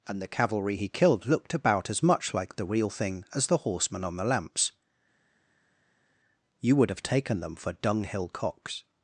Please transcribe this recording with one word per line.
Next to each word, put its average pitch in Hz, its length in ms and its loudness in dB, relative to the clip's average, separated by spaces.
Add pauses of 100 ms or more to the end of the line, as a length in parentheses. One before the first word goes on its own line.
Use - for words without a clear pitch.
And 101 140 -6
the 95 60 -8
cavalry 101 500 0
he 98 100 -4
killed 135 380 4
looked - 280 0
about 113 360 2
as 110 120 -2
much 165 320 2
like 92 220 -4
the 101 100 -4
real 107 240 0
thing 95 340 -4 (100)
as - 140 0
the 175 100 2
horsemen 92 460 -2
on 90 140 -4
the 92 60 -2
lamps; 113 480 0 (1900)
you 123 160 4
would 123 140 6
have 95 140 -6
taken 127 360 0
them 82 160 -8
for 90 180 -6
dunghill 104 540 -2
cocks! - 560 -8 (220)